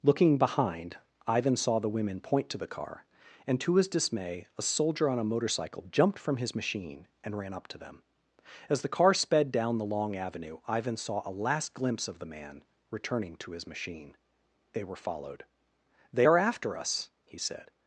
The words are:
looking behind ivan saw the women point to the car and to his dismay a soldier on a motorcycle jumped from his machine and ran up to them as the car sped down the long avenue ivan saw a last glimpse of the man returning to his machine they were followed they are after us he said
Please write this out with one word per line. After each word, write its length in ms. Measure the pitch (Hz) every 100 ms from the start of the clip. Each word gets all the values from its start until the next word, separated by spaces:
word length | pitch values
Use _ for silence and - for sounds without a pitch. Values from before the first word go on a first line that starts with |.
looking 360 | 139 139 175 139
behind 580 | 131 - 113 82 87 - _ _ -
ivan 280 | 117 131
saw 240 | 123 - 113
the 100 | 107
women 320 | 110 104 95
point 280 | - 139 -
to 80 | -
the 80 |
car 400 | - - 76 78 _ _ - -
and 160 | - 131
to 140 | 165
his 120 | 180 190
dismay 600 | 170 - 110 90 87 - -
a 40 |
soldier 440 | - - 156 156 147
on 120 | 123
a 40 |
motorcycle 600 | 110 113 113 - 82 - 90
jumped 260 | - 185 -
from 200 | - 131
his 180 | 120
machine 500 | 110 - 107 85 71 87 _
and 140 | 110 104
ran 160 | 98
up 140 | 92 -
to 100 | -
them 240 | 67 - _ _ _ _ - - -
as 140 | 143
the 80 | 135
car 240 | - 180
sped 380 | 190 - 156 143
down 260 | 120 113 117
the 80 |
long 300 | 104 104 107
avenue 420 | 98 92 90 80 80 -
ivan 300 | 113 120 110
saw 240 | - 101
a 160 | 101 95
last 360 | 113 151 -
glimpse 320 | 135 127 113 -
of 100 | 85
the 80 |
man 380 | 82 76 73 71 _ _ _
returning 460 | 110 - 123 92 80
to 140 | -
his 160 | 85 82
machine 480 | 78 - 80 71 - _ _ _ _ _
they 140 | 113 98
were 100 | 90
followed 480 | - 78 71 - - _ _ _ _ _ _
they 140 | 123
are 120 | 131 170
after 400 | 202 226 117 87
us 320 | - - - _
he 140 | _ -
said 320 | - - - _